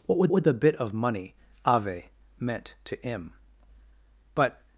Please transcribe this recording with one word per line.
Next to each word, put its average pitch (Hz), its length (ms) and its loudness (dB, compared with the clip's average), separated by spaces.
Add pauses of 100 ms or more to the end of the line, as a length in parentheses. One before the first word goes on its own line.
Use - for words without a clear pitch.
What 185 120 0
would 175 140 2
would 185 140 2
the 147 100 4
bit 147 220 2
of 107 180 -6
money 110 420 -4 (300)
'ave 101 440 0 (300)
meant 120 360 -6 (100)
to - 200 -10
'im? 98 280 -8 (1000)
But 135 280 0 (160)